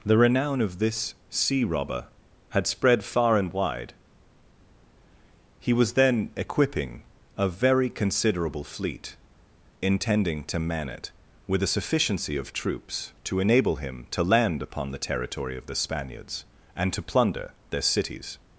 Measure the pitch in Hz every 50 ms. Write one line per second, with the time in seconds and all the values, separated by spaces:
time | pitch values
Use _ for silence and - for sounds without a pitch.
0 | - 104 110 110 120 120 123 131 143 147 139 131 113 95 90 90 107 113 110 -
1 | - - - _ _ _ - - - - 135 135 123 90 80 73 71 67 64 62
2 | - - - - _ _ - _ _ _ - 101 92 - - - - 127 123 113
3 | 107 - - 123 120 117 110 104 95 87 - 95 98 82 62 60 60 - - _
4 | _ _ - _ - - _ _ _ _ _ _ - - - - - _ _ _
5 | - - - - - - - - _ _ _ _ - 127 120 120 120 107 - 131
6 | 131 131 123 113 101 - - - 98 - - - 143 139 - 80 69 62 58 -
7 | - - - _ - _ _ - 98 92 85 95 123 131 131 131 131 123 - -
8 | 104 98 - - - 113 95 87 85 80 71 76 71 - - - 98 87 62 -
9 | - - - - - _ _ - - _ _ _ _ - _ _ - 95 95 92
10 | - 113 104 107 98 87 78 76 73 - - 82 82 82 82 80 76 65 57 -
11 | - - - - - - _ - - - 95 92 95 92 - 104 - - - 156
12 | - - 101 87 - - 73 69 65 - - - - 98 76 58 - - - -
13 | - - - _ _ - 95 92 95 101 117 131 117 98 80 73 73 67 64 62
14 | 58 - - - 87 90 110 117 117 101 82 73 76 - - - 69 69 69 69
15 | - - 71 62 64 - - 76 67 65 64 64 65 - 67 - - - 80 78
16 | 67 65 60 55 50 - - - - - _ - - - - 87 92 95 - -
17 | 90 - - 127 120 104 - 58 50 - - _ - - - 71 - - - 107
18 | 92 - - - - - - - - _ _